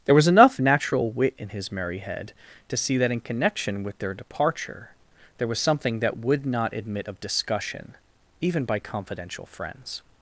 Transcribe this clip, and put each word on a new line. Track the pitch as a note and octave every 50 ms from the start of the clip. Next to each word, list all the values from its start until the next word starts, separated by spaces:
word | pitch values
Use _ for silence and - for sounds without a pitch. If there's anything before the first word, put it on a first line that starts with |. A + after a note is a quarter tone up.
| _
There | - C#3+
was | D3+ D3+
enough | F3 F3+ G3+ A#3+ C4+ - -
natural | C3 C3+ C#3 D3 - - C#3 B2 A#2+ A2+
wit | A2 A2+ C3 C3 -
in | - - G2
his | G#2+ G2+ F#2+ -
merry | G2 F#2+ F2+ F2 F2 F#2+
head | G2 G2 F2+ F2+ G2 G#2 - - - - - - _ _
to | -
see | A#2 - - C3+
that | B2+ B2 A#2+
in | B2 A#2
connection | _ - A#2+ A#2 D3 G#3 - - - - G2 G2+ G2
with | G2+ G2+ _
their | G#2+ F#2+ G2
departure | G#2 - _ - - D3 D#3+ D3+ - - - - - A#2+ - - _ _ _ _ _ - - _
there | - B2
was | A2+ A#2 -
something | - D#3+ D3+ C#3+ - B2+ A2+ A2
that | A2+ A2 -
would | A#2 A2+ B2 D3 C#3+ C#3
not | C#3 B2 A#2 A2+ A2 -
admit | A2+ G#2 A2 G#2 G2+ -
of | - G2 _
discussion, | - G2 - - - - A2 G2+ - - - - - - - - _ _ _ _ _ _ _ _
even | E3+ F3+ E3+ D#3+ B2+
by | A#2 A2 G#2
confidential | - - - G#2 F#2+ - G2+ F2 F2 F2+ - - F2+
friends. | - - - F2+ E2 - C3 C3 - - - _ _ _ _